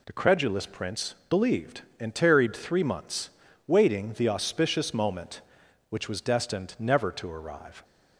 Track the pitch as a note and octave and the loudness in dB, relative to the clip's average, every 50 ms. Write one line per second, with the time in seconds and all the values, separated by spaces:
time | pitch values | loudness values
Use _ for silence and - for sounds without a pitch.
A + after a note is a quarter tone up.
0 | _ - - - - F3+ F#3+ E3+ C#3+ A2+ F#2+ G2 - - - - G2 F2+ G#2+ - | _ -14 -12 2 4 4 4 6 2 -2 -2 -2 -6 -8 -10 -8 -8 -8 -6 -8
1 | - - - _ _ _ D#3+ F#3+ A3+ B3+ E3 F#2 D#2 - - - - - _ _ | -8 -10 -12 _ _ _ 2 2 4 2 2 0 -2 -8 -18 -20 -20 -20 _ _
2 | A#2 A2+ - - E3+ E3+ D#3 C#3+ B2 A2 G2+ - - - E3 F#3 F3+ C3+ F#2 D#2 | -8 -8 -2 2 6 6 8 6 6 4 0 -8 -6 -2 -2 0 0 0 -2 -4
3 | - - - - - - _ _ - - _ _ _ - D#3 G3+ A3 D#3+ G#2 G2 | -6 -8 -8 -8 -8 -10 _ _ -20 -20 _ _ _ 2 4 6 6 4 2 0
4 | G2+ A2+ A2+ - A#2+ A2+ G2+ F#2+ - - - - D#3+ D#3+ - E3 D3 - - A2+ | -4 -8 -2 0 0 2 2 0 -4 -4 0 0 0 0 0 -2 -4 -2 -2 0
5 | G#2+ G#2 F#2 F2 E2+ - - - - _ - _ _ _ _ _ _ _ - G#2+ | 0 0 -2 -6 -12 -12 -16 -20 -20 _ -20 _ _ _ _ _ _ _ -8 -6
6 | - - G#2+ F#2+ - - A#2+ A#2+ - - A2 F#2+ F#2 F2 - - A2+ A#2 C3+ C#3 | -6 -6 -8 -6 0 0 0 0 0 -4 -6 -8 -8 -10 -10 -6 0 2 2 2
7 | A2 F#2 - - - F2+ E2 D#2+ D#2+ D#2 D2 C#2+ - F2+ F#2 - - _ _ _ | 2 -2 -6 -6 -10 -8 -10 -10 -10 -12 -14 -14 -16 -18 -20 -20 -20 _ _ _
8 | _ _ _ | _ _ _